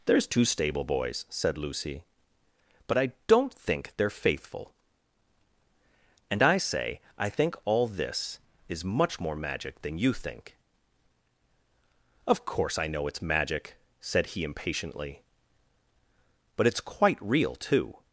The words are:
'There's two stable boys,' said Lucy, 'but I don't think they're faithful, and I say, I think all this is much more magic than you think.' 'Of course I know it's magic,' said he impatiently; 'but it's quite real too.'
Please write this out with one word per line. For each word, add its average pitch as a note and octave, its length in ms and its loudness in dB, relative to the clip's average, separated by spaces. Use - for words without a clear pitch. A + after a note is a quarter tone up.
'There's - 220 4
two A#2+ 180 4
stable D2+ 380 -2
boys,' B1+ 460 -2
said D#2+ 280 -2
Lucy, D2 460 -6
'but A2+ 100 2
I B2+ 140 2
don't B3 260 6
think - 440 -4
they're G#2 120 2
faithful, - 640 -2
and G#2 140 4
I E3+ 140 6
say, B1 440 -4
I G#2 120 -2
think D3+ 260 0
all A#2 220 4
this F2 520 -6
is E2 160 -6
much B2 360 0
more D#2 160 -2
magic C#2 460 -6
than D#2+ 160 -6
you A#2 160 2
think.' - 420 -10
'Of - 200 2
course - 320 -2
I D#2+ 100 -2
know D2+ 200 -2
it's - 140 -6
magic,' D#2 560 -2
said - 260 0
he - 160 -4
impatiently; D2 800 -6
'but A2 120 4
it's - 140 2
quite - 400 0
real G2+ 340 0
too.' - 440 0